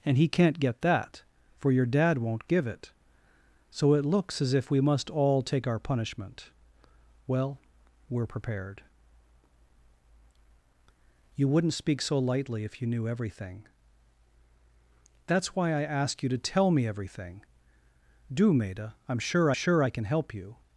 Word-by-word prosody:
"And 140 Hz, -4 st, +3 dB
he 165 Hz, +4 st, +6 dB
can't 165 Hz, 0 st, +4 dB
get 130 Hz, -5 st, -1 dB
that, 175 Hz, -1 st, 0 dB, 0.4 s
for 140 Hz, -, +2 dB
your 130 Hz, 0 st, +4 dB
dad 155 Hz, +6 st, +3 dB
won't 115 Hz, -2 st, -4 dB
give 175 Hz, -1 st, +2 dB
it. 110 Hz, -4 st, -10 dB, 0.8 s
So 145 Hz, -1 st, +3 dB
it 145 Hz, -1 st, +2 dB
looks 195 Hz, +1 st, 0 dB
as 135 Hz, -2 st, +1 dB
if 140 Hz, +2 st, 0 dB
we 140 Hz, -1 st, +4 dB
must 145 Hz, -1 st, +2 dB
all 140 Hz, -3 st, +3 dB
take 130 Hz, +1 st, -3 dB
our 115 Hz, -2 st, -2 dB
punishment. 110 Hz, -, -6 dB, 0.8 s
Well, 130 Hz, +1 st, -2 dB, 0.5 s
we're 120 Hz, -1 st, -2 dB
prepared." 105 Hz, -3 st, -9 dB, 2.5 s
"You 140 Hz, -, +2 dB
wouldn't 160 Hz, +3 st, +2 dB
speak 150 Hz, -5 st, -1 dB
so 145 Hz, -, 0 dB
lightly 125 Hz, -3 st, -2 dB
if 105 Hz, +5 st, -11 dB
you 120 Hz, -, -3 dB
knew 115 Hz, -1 st, -2 dB
everything!" 110 Hz, -3 st, -8 dB, 1.6 s
"That's 185 Hz, +2 st, 0 dB
why 175 Hz, -3 st, +1 dB
I 150 Hz, -1 st, 0 dB
ask 145 Hz, -2 st, -2 dB
you 135 Hz, -, 0 dB
to 130 Hz, -, -1 dB
tell 190 Hz, +9 st, +2 dB
me 135 Hz, -8 st, +3 dB
everything. 100 Hz, -2 st, -10 dB, 0.9 s
Do, 200 Hz, +5 st, +5 dB
Maida, 105 Hz, -3 st, -2 dB
I'm 125 Hz, -2 st, -3 dB
sure 165 Hz, +6 st, +2 dB
sure 165 Hz, +3 st, +3 dB
I 130 Hz, -, +1 dB
can 115 Hz, 0 st, -6 dB
help 155 Hz, +3 st, -2 dB
you." 100 Hz, +3 st, -13 dB
130 Hz, 150 wpm, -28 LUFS, 115-150 Hz, 2.5 s, he